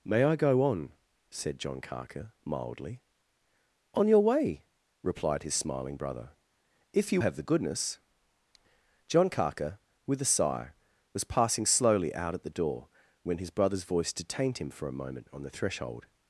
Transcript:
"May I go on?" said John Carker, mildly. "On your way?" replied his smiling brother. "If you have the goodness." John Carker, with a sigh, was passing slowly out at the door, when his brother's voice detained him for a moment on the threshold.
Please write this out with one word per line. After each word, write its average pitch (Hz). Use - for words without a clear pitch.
"May 117
I 156
go 139
on?" 98
said 71
John 67
Carker, 67
mildly. 69
"On 208
your 214
way?" 220
replied 78
his 76
smiling 67
brother. 65
"If 202
you 185
have 120
the -
goodness." 113
John 180
Carker, 78
with 135
a 135
sigh, 65
was 98
passing 113
slowly 107
out 85
at -
the 80
door, 73
when 87
his 90
brother's 98
voice 85
detained 131
him 71
for -
a 67
moment 65
on 69
the 67
threshold. 60